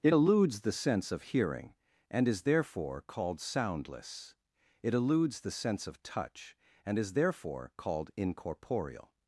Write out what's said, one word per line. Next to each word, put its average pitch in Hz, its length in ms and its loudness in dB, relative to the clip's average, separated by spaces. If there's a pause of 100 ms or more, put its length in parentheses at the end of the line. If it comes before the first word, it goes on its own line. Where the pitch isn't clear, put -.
It 156 120 8
eludes 165 480 6
the 110 100 0
sense 107 400 0
of - 240 -6
hearing, 82 400 0 (340)
and 123 160 2
is 107 180 0
therefore 92 580 0
called 90 400 -4
soundless. 73 920 -6 (480)
It 110 120 0
eludes 143 480 2
the 98 100 -6
sense - 360 -4
of 76 160 -14
touch, - 520 -10 (300)
and 104 120 0
is 101 160 -2
therefore 82 640 -2
called 80 400 -4
incorporeal. 87 1000 -4 (140)